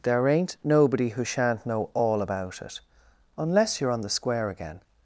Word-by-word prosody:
"There 125 +1 +2
ain't 170 +5 +1
nobody 145 -5 +4
who 120 +2 -4
shan't 120 -2 -1
know 110 -3 -3
all 110 -3 +1
about 95 -2 -6
it, - - -11 0.6
unless 210 +7 +2
you're 130 -3 0
on 120 -2 -2
the 100 - -8
square 115 -1 -1
again." 85 -2 -12
120 Hz, 180 wpm, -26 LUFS, 105-140 Hz, 0.6 s, nobody